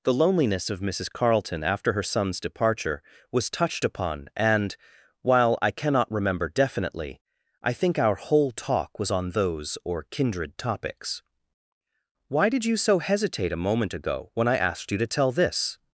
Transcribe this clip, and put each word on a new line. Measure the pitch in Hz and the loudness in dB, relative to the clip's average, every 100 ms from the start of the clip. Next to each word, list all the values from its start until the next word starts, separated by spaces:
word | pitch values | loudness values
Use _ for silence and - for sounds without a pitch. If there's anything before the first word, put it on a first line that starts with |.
The | - | 2
loneliness | 127 165 185 123 92 - | 4 4 4 2 2 -2
of | 95 | -4
Missus | 98 - 92 | -4 -4 -8
Carleton | - 120 113 - 82 | 0 4 4 0 -4
after | 78 98 - | -2 0 0
her | 104 | 0
son's | 95 113 98 87 | -2 0 0 -2
departure | 82 - 113 110 80 73 _ - _ | -8 0 0 0 -4 -6 _ -20 _
was | 123 - | -4 -4
touched | - 170 - | -2 -2 0
upon, | 113 - 90 73 69 | -4 -2 -4 -4 -8
and, | - 110 107 101 - _ _ _ _ | -2 2 2 0 -6 _ _ _ _
while | 123 127 117 113 | 2 4 4 2
I | 104 | 0
cannot | - 151 139 - | -2 0 2 2
remember | 107 101 90 82 | 0 0 0 -2
definitely, | 131 135 - 90 - 73 65 _ _ _ _ | 0 0 0 -4 -6 -10 -10 _ _ _ _
I | 120 | -6
think | 123 185 160 | 0 0 2
our | 113 | 2
whole | 98 - 151 143 | 0 2 2 2
talk | - - 117 71 - | -4 -2 -2 -2 -6
was | 101 | -2
on | 95 90 | -2 0
those | 101 95 78 73 - | 0 0 -2 -8 -8
or | 87 85 | -6 -6
kindred | - - 131 92 78 - | -6 -2 -2 -2 -6 -6
topics." | 123 101 - - - - _ _ _ _ _ _ _ _ _ _ _ | -6 -4 -6 -10 -12 -12 _ _ _ _ _ _ _ _ _ _ _
"Why | 139 208 | 0 2
did | 254 | 2
you | 226 220 | 0 0
so | - 185 | 4 2
hesitate | 170 202 208 - 90 | 4 0 0 -2 -2
a | 82 90 | 0 0
moment | 113 101 | 2 0
ago, | 80 76 67 - | -2 -4 -4 -4
when | - 117 | -2 0
I | 127 | 2
asked | 92 82 - | 0 -2 -4
you | 101 | -2
to | 113 | -2
tell | - 131 | 0 0
this?" | 127 170 - - - _ | 2 0 0 -6 -8 _